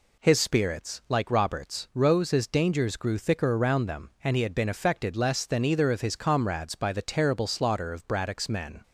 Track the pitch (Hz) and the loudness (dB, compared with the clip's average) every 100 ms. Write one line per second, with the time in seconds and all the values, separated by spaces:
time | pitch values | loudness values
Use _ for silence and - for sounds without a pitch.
0 | _ _ - 151 - 120 95 78 - - | _ _ 4 4 4 2 2 -2 -8 -14
1 | _ 120 107 117 101 76 69 - - 123 | _ -2 2 2 2 -2 -8 -12 -8 2
2 | 139 175 170 139 117 147 175 147 117 - | 4 4 2 0 2 0 2 2 -2 -2
3 | 120 110 - 160 139 117 123 139 107 73 | -2 -2 0 0 2 2 2 2 0 -6
4 | 76 _ 139 127 110 92 107 101 175 - | -12 _ -2 0 0 0 -2 0 -2 0
5 | 98 95 123 131 - 123 127 156 143 117 | -4 -2 -2 -2 -2 -2 0 2 0 0
6 | 113 - 160 147 110 82 80 - 104 98 | -4 -4 0 0 0 -4 -8 -4 -4 -4
7 | - - 151 117 107 - 123 104 85 82 | -4 0 0 0 -2 0 0 0 -4 -8
8 | - 104 95 98 - 104 76 78 _ | -4 -4 -4 -6 -4 -4 -4 -14 _